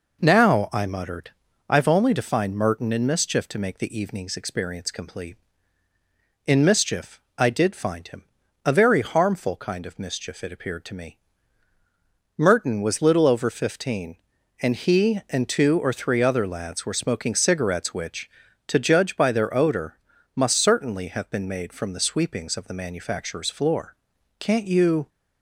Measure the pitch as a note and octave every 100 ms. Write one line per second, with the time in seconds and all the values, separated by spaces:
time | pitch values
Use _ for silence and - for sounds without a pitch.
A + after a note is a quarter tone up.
0 | _ _ D#3 G3+ A#3 A#2 G#2 G#2+ G2+ F#2+
1 | F2+ F2 - _ _ _ - C#3+ D3 E3+
2 | B3+ F3 - A#2+ G2+ G2+ A2 A2 A2+ A2+
3 | B2 E3 - B2+ - - F#2+ - G#2 A2
4 | G2 G#2 F#2 - - - F2+ F2 - -
5 | F2 G2+ F2 E2+ _ _ _ _ _ _
6 | _ _ _ _ - C#3 D3+ G#3 - F#2
7 | - - _ - B2 A#2 F3+ - G2+ F2
8 | - - _ _ _ _ - C#3+ A3+ F#3
9 | G#2+ D#3+ F#3+ G3 G2 F2 - F2+ F2 -
10 | F#2 - - - F#2 F2+ G2 E2+ - F#2
11 | E2 _ _ _ _ _ _ _ _ _
12 | _ _ _ - D#3+ A3+ C3+ G#2+ G#2+ -
13 | D#3 E3 D3+ A#2+ A#2+ - A2+ - - G#2
14 | E2+ D#2+ _ _ _ _ B2+ A#2+ - F3+
15 | G#3+ G#3 - C3+ B2 - D3 E3 C#3 A#2
16 | - A#2+ B2 B2+ G2 F2 E2+ F2 - G2
17 | - A#2 A#2+ G#2 - E3+ G#2+ F2 - F2+
18 | E2 - - _ _ _ - C#3+ B2 D#3+
19 | F#3+ - C3+ A2+ G#2+ B2 D#3 G2+ D#2 _
20 | _ _ _ - C3 - - A#3 C3 G2
21 | F2+ G#2+ G2+ G#2+ F#2+ F#2 F2 - G#2 F2+
22 | - D3+ E3+ F#2 D#2+ - - F#2 F2+ F2
23 | - F#2+ - E2+ D#2+ - D3 D#3 - _
24 | _ _ _ _ - A3+ G3+ F3+ F3 D#3+
25 | C#3 _ _ _